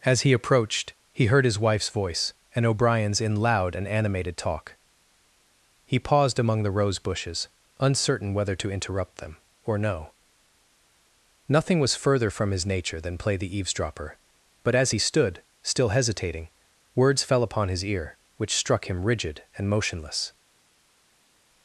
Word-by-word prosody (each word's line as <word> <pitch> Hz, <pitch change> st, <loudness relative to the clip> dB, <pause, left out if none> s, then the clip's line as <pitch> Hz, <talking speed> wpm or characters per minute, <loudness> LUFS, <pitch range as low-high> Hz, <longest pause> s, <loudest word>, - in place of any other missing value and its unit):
As 130 Hz, -3 st, +5 dB
he 140 Hz, -, +5 dB
approached 120 Hz, -2 st, +2 dB, 0.2 s
he -, -, +3 dB
heard 140 Hz, 0 st, +6 dB
his 110 Hz, -5 st, +2 dB
wife's 110 Hz, -2 st, +2 dB
voice 95 Hz, -6 st, -1 dB, 0.2 s
and 120 Hz, -, +2 dB
O'Brien's 110 Hz, -2 st, +3 dB
in 110 Hz, -1 st, 0 dB
loud 105 Hz, -5 st, +2 dB
and 95 Hz, +2 st, -5 dB
animated 100 Hz, -5 st, -2 dB
talk. -, -, -6 dB, 1.1 s
He 130 Hz, -, +1 dB
paused 140 Hz, -5 st, +3 dB
among 110 Hz, -3 st, +2 dB
the 100 Hz, -, 0 dB
rose 100 Hz, -1 st, 0 dB
bushes, 85 Hz, -2 st, -4 dB, 0.3 s
uncertain 135 Hz, -6 st, +2 dB
whether 100 Hz, -1 st, -1 dB
to 100 Hz, +2 st, -4 dB
interrupt 95 Hz, -1 st, -5 dB
them 80 Hz, 0 st, -14 dB, 0.3 s
or 110 Hz, -2 st, -1 dB
no. 95 Hz, -8 st, -4 dB, 1.3 s
Nothing 160 Hz, +5 st, +3 dB
was 135 Hz, -5 st, +4 dB
further 135 Hz, -6 st, +2 dB
from 100 Hz, +1 st, -2 dB
his 95 Hz, -1 st, -1 dB
nature 90 Hz, -4 st, -3 dB
than 90 Hz, +1 st, -7 dB
play 100 Hz, +2 st, -1 dB
the 95 Hz, 0 st, -7 dB
eavesdropper; 100 Hz, -3 st, -4 dB, 0.5 s
but 120 Hz, -, +2 dB
as 125 Hz, -1 st, +4 dB
he 110 Hz, -, 0 dB
stood, -, -, +2 dB, 0.2 s
still -, -, +2 dB
hesitating, 90 Hz, -11 st, -1 dB, 0.5 s
words 135 Hz, +1 st, +5 dB
fell 125 Hz, -3 st, +3 dB
upon 105 Hz, -3 st, -1 dB
his 95 Hz, 0 st, -3 dB
ear 100 Hz, -2 st, -5 dB, 0.2 s
which -, -, -1 dB
struck -, -, +1 dB
him 90 Hz, -1 st, -4 dB
rigid 100 Hz, -9 st, -2 dB
and 100 Hz, +1 st, -3 dB
motionless. 90 Hz, -8 st, -2 dB
105 Hz, 150 wpm, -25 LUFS, 95-120 Hz, 1.3 s, heard